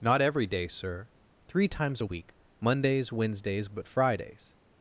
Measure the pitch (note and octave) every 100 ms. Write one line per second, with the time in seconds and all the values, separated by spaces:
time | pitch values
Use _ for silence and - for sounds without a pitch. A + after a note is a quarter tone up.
0 | A2+ C3+ C#3 D3 G#2 F#2 F2 - F#2 F2+
1 | A2 _ _ _ - F3+ G3+ - D3 C3
2 | G#2+ F2 - _ _ _ A2 C3+ C3+ C3+
3 | B2 A2+ A2 G2+ G2+ G2 G#2 G#2 - -
4 | C3 G#2 - - - _ _ _